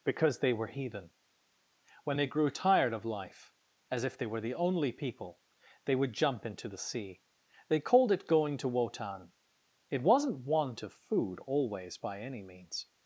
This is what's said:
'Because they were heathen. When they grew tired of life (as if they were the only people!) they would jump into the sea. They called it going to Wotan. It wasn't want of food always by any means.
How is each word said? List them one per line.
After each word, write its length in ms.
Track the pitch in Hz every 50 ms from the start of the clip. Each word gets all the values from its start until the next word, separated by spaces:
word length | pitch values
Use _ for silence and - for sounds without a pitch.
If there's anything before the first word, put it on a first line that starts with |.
| _
'Because 360 | 143 123 - 160 151 127 -
they 140 | - 131 120
were 140 | 107 113
heathen. 440 | 104 - 139 135 120 104 101 90 82 _ _ _ _ _ _ _ _ _ _ _ _ _ _ _ _ - - _
When 140 | - -
they 120 | 147 147
grew 220 | 123 - 156 151 143
tired 440 | - - - 190 196 175 143 120 113
of 100 | 107 101
life 500 | 113 110 101 95 92 - - - - _ _ _ _ _ _ _ _
(as 140 | 127 123 120
if 120 | 131 -
they 100 | - 127
were 140 | 110 110 113
the 140 | 104 117 127
only 380 | 156 175 180 185 175 151 127
people!) 480 | 110 - 151 127 - - 104 90 87 _ _ _ _ _ _ - - _ _
they 100 | - 135
would 160 | 131 139 127
jump 340 | 107 - 156 143 127 104 -
into 220 | 113 101 - - 110
the 100 | 98 -
sea. 460 | - - - 123 104 95 90 _ _ _ _ _ _ _ _ - _ _
They 120 | 156 156
called 320 | - - - 254 262 208
it 160 | 202 165 - -
going 300 | 165 156 151 147 147 131
to 100 | - 131
Wotan. 640 | 120 123 120 110 - - 113 101 98 95 90 87 _ _ _ _ _ _ _ _ _ _ _ _
It 140 | 143 127 123
wasn't 420 | 170 233 285 294 285 175 135 123
want 380 | 135 156 156 147 131 117 - 113
of 80 | 98
food 480 | - _ _ _ 220 190 120 95 90 85
always 580 | - - 135 147 139 110 101 92 92 90 -
by 240 | - - 107 98 101
any 220 | 110 135 135 110
means. 460 | 98 95 90 92 90 85 - - - _ _ _ _